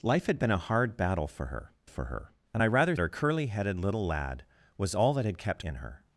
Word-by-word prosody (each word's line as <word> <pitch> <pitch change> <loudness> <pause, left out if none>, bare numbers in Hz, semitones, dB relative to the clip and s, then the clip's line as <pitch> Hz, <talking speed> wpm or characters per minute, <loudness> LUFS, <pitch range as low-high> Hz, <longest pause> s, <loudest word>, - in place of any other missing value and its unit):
Life 175 +3 +3
had - - +1
been 125 - +2
a 105 - +4
hard 110 +6 +1
battle 90 -5 0
for 70 - -8
her 65 -1 -10
for - - -8
her, - - -10 0.2
and 115 0 +3
I 115 - +7
rather 155 +9 +5
her - - +2
curly 150 0 +1
headed 100 -5 -2
little 100 +2 -1
lad 70 -6 -3 0.3
was 100 -1 -2
all 125 +7 +5
that 135 -2 0
had 105 -5 -2
kept 100 - -4
in 80 -7 -7
her. - - -13
100 Hz, 245 wpm, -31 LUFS, 85-125 Hz, 0.3 s, I